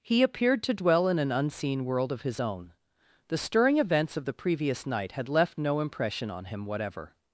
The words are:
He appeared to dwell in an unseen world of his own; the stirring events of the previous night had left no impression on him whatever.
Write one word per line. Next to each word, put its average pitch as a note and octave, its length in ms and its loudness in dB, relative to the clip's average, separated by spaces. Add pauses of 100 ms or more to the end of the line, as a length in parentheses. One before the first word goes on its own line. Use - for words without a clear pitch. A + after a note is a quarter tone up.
He A#3 200 4
appeared B3 400 2
to B3+ 100 -2
dwell F3 340 4
in F3+ 120 2
an C#3 120 2
unseen C#3 540 0
world B2+ 260 0
of B2+ 120 -6
his B2+ 180 -4
own; F#2 320 -4 (560)
the D#3+ 80 -2
stirring B3+ 420 2
events E3 380 0
of C#3+ 80 -4
the C3 80 -4
previous D3 540 -2
night G#2+ 260 -2
had B2+ 160 -6
left D#3+ 300 2
no D3 240 0
impression A#2 480 -4
on F2+ 160 -8
him G2+ 180 -8
whatever. G2+ 520 -8 (180)